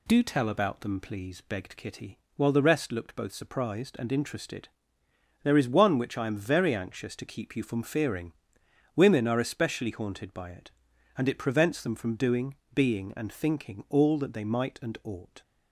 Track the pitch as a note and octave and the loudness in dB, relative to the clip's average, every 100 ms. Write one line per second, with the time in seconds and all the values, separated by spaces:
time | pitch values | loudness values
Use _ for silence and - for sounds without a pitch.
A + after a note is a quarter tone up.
0 | - A#3 A#3 C#3+ A2+ G#2 G2+ - G#2 G2 | 4 4 4 -2 -2 0 -2 -2 -6 -6
1 | - G2+ F#2 F2+ _ G2+ - - G#2+ - | -6 -8 -8 -12 _ -10 -10 -12 -12 -12
2 | G2 - _ - C#3+ C#3+ C#3+ D#3+ - A#2 | -16 -16 _ 0 4 6 6 4 0 -8
3 | - - G#2+ - - - A#2+ G2+ C3 - | -6 -8 -8 -10 -10 -6 -4 -6 -10 -8
4 | A#2 C3+ C#3+ - - G2 - _ _ _ | -4 -2 -4 -8 -10 -14 -14 _ _ _
5 | _ _ _ _ C#3+ D3 B2 D3 G#3 C3+ | _ _ _ _ 4 4 6 6 6 4
6 | A#2+ - A2+ G#2 G#2 D#3 F#3 G#2+ F#2 - | 0 -4 -4 -4 2 2 2 0 -6 -10
7 | G#2 - - - G#2 A2+ G#2 A#2 A2+ D3+ | -12 -12 -12 -12 -10 -8 -6 -6 -4 -2
8 | D3 F#2 F2 _ _ _ _ _ _ - | -2 -2 -8 _ _ _ _ _ _ 6
9 | G3 D#3+ A#2 A#2 A#2 - E3 - A#2 - | 8 8 4 2 0 0 -2 0 -6 -4
10 | G#2 F#2+ G2+ - F2+ F2 - _ _ _ | -6 -6 -10 -12 -12 -16 -20 _ _ _
11 | _ - C3+ - C#3+ B2+ E3+ - B2+ A2 | _ -2 -2 0 0 4 4 2 -6 -4
12 | A#2+ A2+ B2+ B2 C3+ C#3 _ - C3+ G#2 | -4 0 0 0 -2 -10 _ 0 2 0
13 | F#2+ - G#2 - D#3 D3+ - G2 - C#3+ | -6 -8 -8 -2 -2 -2 -6 -14 0 4
14 | D3+ D#3 C3+ A2+ G#2 A#2+ C3 - A#2 A2 | 4 4 -2 -6 -2 -2 -2 -6 -10 -8
15 | A2+ F2+ F2+ - _ _ _ | -10 -12 -14 -20 _ _ _